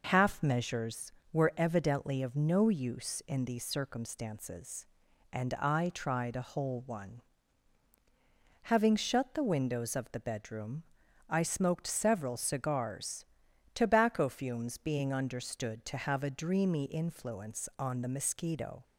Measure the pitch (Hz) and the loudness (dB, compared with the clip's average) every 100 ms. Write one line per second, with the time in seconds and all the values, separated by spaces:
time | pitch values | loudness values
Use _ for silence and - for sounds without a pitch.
0 | - 185 202 - 147 123 - 120 113 - | 4 6 6 4 2 2 0 -2 -4 -6
1 | - - _ 156 160 - 165 170 151 143 | -14 -16 _ 4 4 4 4 4 4 0
2 | - 135 131 139 151 185 220 170 127 117 | 0 -2 -2 0 4 6 4 4 -2 -4
3 | - - - 135 123 120 - 143 135 - | -8 -8 -4 -2 -2 -4 -4 -4 -4 -6
4 | 113 - 113 107 - 87 - - - _ | -8 -8 -8 -8 -10 -12 -12 -14 -16 _
5 | _ _ _ - 127 120 143 156 175 - | _ _ _ -6 -4 -2 0 2 0 -2
6 | 147 123 120 123 123 - 135 127 127 107 | -2 -2 -2 -6 -6 -4 -4 -4 -6 -10
7 | 98 117 _ _ _ _ _ _ _ _ | -10 -16 _ _ _ _ _ _ _ _
8 | _ _ _ _ _ _ - 226 220 214 | _ _ _ _ _ _ 2 4 6 4
9 | - 240 269 - 262 151 131 120 117 135 | 4 2 2 0 2 2 2 0 -2 -4
10 | 127 123 117 107 - 110 107 147 - _ | -4 -8 -4 -6 -6 -8 -6 -8 -12 _
11 | _ _ - 156 165 - 185 175 - - | _ _ -2 0 0 2 2 2 -2 2
12 | 214 220 135 120 - 139 151 139 113 95 | 2 2 0 -2 -2 -2 0 0 -2 -4
13 | - - - _ _ _ _ - 226 220 | -8 -10 -14 _ _ _ _ 0 4 6
14 | 233 - 135 - 131 120 120 - 160 147 | 6 2 0 0 -6 -4 -6 -4 -2 0
15 | 135 135 131 123 - - 120 113 - 123 | 0 0 -2 -4 -8 -6 -6 -6 -8 -6
16 | - 139 143 135 160 190 190 160 139 160 | -2 -2 -2 -4 0 2 2 2 -2 -2
17 | 165 - 127 107 107 - - - 135 127 | -4 -4 -10 -8 -8 -10 -10 -4 -4 -2
18 | 123 135 - - 165 151 98 - - | -2 -2 -4 -4 -4 -4 -6 -10 -16